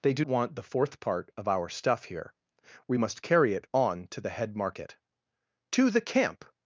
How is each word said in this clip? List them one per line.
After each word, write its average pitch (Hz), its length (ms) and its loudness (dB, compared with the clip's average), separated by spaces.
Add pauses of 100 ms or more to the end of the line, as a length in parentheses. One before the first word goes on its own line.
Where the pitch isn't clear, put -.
They 139 120 4
do 143 120 2
want 127 300 0
the 117 80 -10
fourth 135 360 -2
part 90 380 -4
of 104 100 -4
our 92 220 0
stuff - 360 -2
here. - 280 -10 (540)
We 123 100 2
must 113 260 0
carry 156 300 4
it 90 220 -4
on 92 340 0
to - 120 -12
the 98 100 -6
head 107 260 -6
market. 95 400 -4 (760)
To 254 180 4
the 220 100 2
camp! - 440 -2 (200)